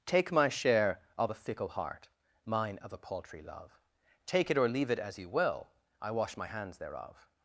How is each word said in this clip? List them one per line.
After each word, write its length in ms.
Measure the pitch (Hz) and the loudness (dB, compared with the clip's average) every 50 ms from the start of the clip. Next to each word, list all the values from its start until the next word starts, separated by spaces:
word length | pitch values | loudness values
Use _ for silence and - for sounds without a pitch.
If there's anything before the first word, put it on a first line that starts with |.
| _ | _
"Take 260 | - 175 185 180 - | 4 4 4 4 6
my 180 | 180 156 147 131 | 4 4 4 4
share 520 | - - - 131 117 107 107 98 85 - _ _ _ | 2 2 4 4 6 6 6 4 2 -2 _ _ _
of 140 | - 117 107 | -2 -2 -2
a 40 | 110 | -2
fickle 360 | - - - 110 - 104 92 | -6 -6 -8 -6 -4 -6 -4
heart, 380 | - 95 85 73 - - - _ _ _ _ _ _ _ _ | -4 -4 -4 -4 -6 -12 -16 _ _ _ _ _ _ _ _
Mine 320 | 117 113 110 110 107 98 | -2 -2 0 0 -2 -6
of 160 | - - 107 107 | -10 -12 -14 -14
a 40 | |
paltry 440 | 92 - - 98 90 - - - 82 | -14 -10 -8 -8 -8 -8 -10 -16 -14
love: 380 | 78 85 78 80 90 - _ _ _ _ _ _ _ _ _ _ _ | -14 -12 -14 -14 -16 -18 _ _ _ _ _ _ _ _ _ _ _
Take 240 | - - 185 170 - | 0 2 2 4 4
it 80 | 160 | 4
or 120 | 139 127 117 | 4 4 4
leave 200 | 120 135 143 120 | 4 0 2 2
it 100 | 120 110 | 0 0
as 180 | 104 104 95 | -2 -6 -8
you 100 | - 92 | -10 -10
will, 400 | 87 107 156 180 139 80 64 - _ _ _ _ _ _ _ | -2 0 0 2 2 0 -2 -8 _ _ _ _ _ _ _
I 80 | - 107 | -6 -4
wash 280 | 110 113 107 - - | -2 -2 -2 -2 -4
my 100 | - 92 | -8 -8
hands 320 | 95 107 107 101 92 87 | -6 -6 -8 -8 -8 -8
thereof." 500 | - 82 73 71 64 - - - - - _ _ _ | -10 -10 -8 -8 -10 -10 -12 -16 -20 -20 _ _ _